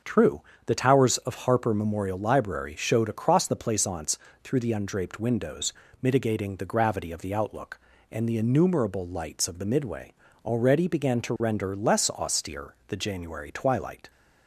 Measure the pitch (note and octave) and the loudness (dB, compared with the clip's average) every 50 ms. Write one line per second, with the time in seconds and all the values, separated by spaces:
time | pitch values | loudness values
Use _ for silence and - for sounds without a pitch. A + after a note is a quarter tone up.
0 | _ - - G#3+ - - D2 D2 _ - - _ _ - A#2 - - B2+ C#3 C#3 | _ 2 4 6 6 6 4 -2 _ -18 -20 _ _ -2 -2 2 6 6 8 8
1 | C3 A#2+ - - _ C3 - - - - B2+ A#2+ - A#2+ G#2+ G#2 G#2 G#2+ G#2 G#2 | 8 6 4 0 _ -8 -8 -4 2 2 2 2 2 0 0 0 0 0 0 0
2 | G2+ F#2+ F#2 F#2 G#2 G#2+ C3 C#3+ A2+ G2 E2+ C#2 C#2 C#2+ D2 - - - C3 A#2 | -2 -2 -4 -4 0 2 2 2 2 0 -4 -6 -6 -8 -8 -8 -2 2 2 2
3 | A2+ G#2+ - - - - E3+ F#3 - - B2 - - A#2+ A2 G2+ - G#2+ F2+ E2 | 2 0 -4 -2 2 4 4 4 4 0 -4 -4 -2 -2 0 0 0 -2 -4 -6
4 | D#2 - - - - - - _ _ - - C3 A#2 A#2 A2 G#2 G2+ F#2+ - G2+ | -4 -6 -6 -6 -8 -20 -20 _ _ -2 -2 0 0 0 -2 -2 -4 -4 -2 -4
5 | F2+ F2+ - - G#2+ B2 B2 G2+ - D2+ C2 - - - - - - _ - _ | -4 -4 -4 -4 0 0 0 0 -2 -6 -8 -6 -6 -8 -8 -8 -20 _ -12 _
6 | - B2+ B2+ C3 B2 A2+ A2 G#2 G#2 G2 G2 F#2 G2 F2 - A2+ A2+ A2 G#2 G2+ | 0 2 2 2 2 0 -2 -2 -2 -6 -6 -8 -8 -2 2 4 4 4 2 -2
7 | F#2 E2 E2 E2+ - F#2 G2 G#2+ G#2+ - - C#2+ - _ - _ _ _ _ _ | -6 -8 -10 -8 -6 -4 -2 -2 -2 -2 -4 -12 -14 _ -16 _ _ _ _ _
8 | _ _ - A2+ A2+ A#2 A#2 A2 A2 A#2+ B2+ D3 F3 F#3 F3+ D3+ A2+ G2+ F#2+ G2 | _ _ -6 -4 -2 -2 0 0 0 2 4 4 4 4 2 0 0 -2 -2 -6
9 | F2+ F2 F2+ F2 D#2+ D#2 D2 - - - E2+ F2 G2 G2+ B2 D#3 C#3 G#2 D#2 C2 | -8 -6 -6 -8 -8 -8 -4 -4 -6 -6 -4 -6 -4 0 0 0 -2 -2 -8 -10
10 | B1+ - _ _ _ _ _ _ _ A2 A#2+ A#2 A#2 B2+ C#3 D#3 F3+ F3+ - D3 | -12 -16 _ _ _ _ _ _ _ -4 -2 2 4 4 4 4 2 0 -2 0
11 | D3 C3+ B2 A#2 G#2 - B2 - A#2 A2+ G#2+ G2+ G2 F#2+ G2 G2 G#2+ C#3+ G#3+ G#3+ | 0 2 0 0 0 -2 -2 0 0 0 0 0 -2 -4 -4 -2 2 2 2 2
12 | - - - - E2 - - - - - D2 C#2+ C#2+ - _ _ _ _ G#2 G2 | 0 -2 -4 -4 -4 -4 -4 -4 -4 -6 -10 -10 -12 -14 _ _ _ _ -8 -6
13 | - G#2+ G2 F2+ E2+ E2 E2 D2+ D2 D2 _ - - C3 B2+ G2+ C2+ C2+ B1+ _ | -6 -6 -6 -6 -8 -8 -10 -10 -12 -10 _ -2 0 0 0 0 -2 -8 -12 _
14 | - - _ _ _ _ _ _ _ | -20 -20 _ _ _ _ _ _ _